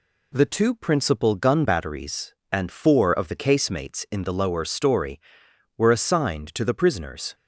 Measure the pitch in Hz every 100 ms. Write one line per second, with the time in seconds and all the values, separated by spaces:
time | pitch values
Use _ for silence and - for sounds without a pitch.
0 | _ _ _ 127 143 - 220 240 - 147
1 | - 131 113 101 131 156 131 82 80 73
2 | 71 - - _ _ 98 90 - 160 139
3 | 92 87 92 - 139 143 - 85 69 -
4 | - 101 90 92 95 87 78 - 143 113
5 | 71 69 _ - _ _ _ - 113 117
6 | - 175 127 78 76 - 104 - 180 110
7 | 71 64 - -